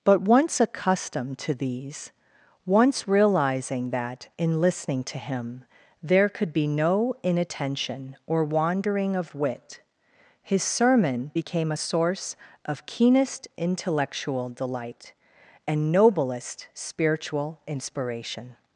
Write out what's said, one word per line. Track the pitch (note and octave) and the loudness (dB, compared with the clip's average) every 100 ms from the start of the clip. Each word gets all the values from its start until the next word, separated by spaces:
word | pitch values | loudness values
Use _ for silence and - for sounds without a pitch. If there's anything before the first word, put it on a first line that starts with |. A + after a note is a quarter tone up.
But | - G3 | 6 4
once | F#3+ A#3+ D#4+ - | 6 4 4 0
accustomed | A#3 - - F#3 - D3 B2+ C3+ | -2 0 0 0 -2 -8 -6 -6
to | - | -4
these | C3 C3 B2 C#3 D3 - _ _ _ _ _ | -2 -2 -4 -8 -12 -16 _ _ _ _ _
once | - G3 C4 - - | 2 4 4 2 0
realizing | G3 G#3 F#3 C3+ C3 - B2+ B2 | 4 4 4 2 0 -4 -4 -2
that, | B2 A#2+ B2+ - - | -4 -4 -8 -16 -2
in | E3 D#3+ | 0 2
listening | F3+ - - C3 | 2 0 -4 -4
to | B2+ C3+ | -4 -8
him | C3 C3 A#2+ B2+ - _ _ _ | -6 -6 -6 -12 -18 _ _ _
there | D3+ F#3 G3+ | 2 4 4
could | - F#3 | 0 -2
be | D3+ D3 | 0 0
no | D3 D#3+ G3 A#3+ B3 | 2 2 2 0 -2
inattention | F#3 E3+ F3 - C#3 C#3 - B2+ C3+ C3+ | 0 0 -2 -4 -4 -4 -6 -8 -10 -14
or | - E3 | -2 0
wandering | D3+ D#3 D#3+ F#3+ G#3 G3+ G3 | 2 2 2 0 0 0 0
of | F#3 E3 | -2 -4
wit | C#3+ C#3+ A#2 _ - _ _ _ _ _ _ | -2 -2 -2 _ -20 _ _ _ _ _ _
his | - G3 | -2 -2
sermon | - - A#3+ C4 D#3+ B2 C#3+ | 0 2 4 4 4 0 -4
became | E3+ - E3+ D#3+ | -4 -2 -2 -2
a | |
source | D3+ - E3+ E3 F#3+ - - - _ | -2 -2 0 0 -2 -8 -14 -20 _
of | - D3 - | -8 -8 -10
keenest | - A#3+ C4 C4+ - - - | 2 6 6 2 -4 -16 -6
intellectual | E3+ F3+ - D3+ C#3 - - C3 B2 | -4 -2 -2 0 -2 -4 -4 -4 -6
delight | B2 C3 B2+ A#2+ - - _ _ _ - _ - | -6 -4 -4 -8 -14 -20 _ _ _ -20 _ -2
and | D3+ D3+ | 0 2
noblest | F3 A3+ F3 C3 B2 - - - | 6 6 6 -2 -4 -8 -16 -16
spiritual | - - - D#3+ D#3 - D3+ D3 D#3+ - | -14 -12 0 0 0 -2 -4 -4 -10 -8
inspiration. | C#3 - - B2 A#2 A2+ - B2 B2 _ | -8 -6 -6 -6 -6 -8 -12 -14 -20 _